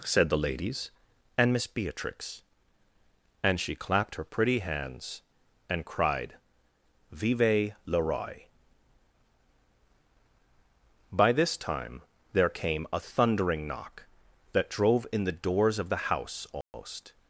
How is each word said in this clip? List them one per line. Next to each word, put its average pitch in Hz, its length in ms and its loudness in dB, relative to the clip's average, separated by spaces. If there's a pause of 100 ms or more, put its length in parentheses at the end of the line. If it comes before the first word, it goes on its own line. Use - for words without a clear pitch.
said 87 260 4
the 78 80 2
ladies 76 520 -4 (480)
and 123 160 4
Miss 123 140 -2
Beatrix; - 760 -8 (1000)
and 92 160 4
she - 160 -6
clapped 98 400 0
her - 100 -8
pretty 117 360 0
hands, 71 640 -8 (440)
and 85 160 -2
cried, 71 540 -2 (760)
"Vive 110 640 2 (120)
le 85 160 2
Roy." 64 440 -4 (2750)
By 104 220 6
this 160 240 0
time 64 440 -8 (300)
there 90 180 4
came 80 440 -4
a 90 60 -2
thundering 92 680 2
knock, - 380 -10 (480)
that 95 180 0
drove 117 460 2
in 104 100 0
the 90 80 0
doors 101 460 2
of 90 100 -4
the 92 240 -2
house 64 400 -4
almost. - 640 -12 (160)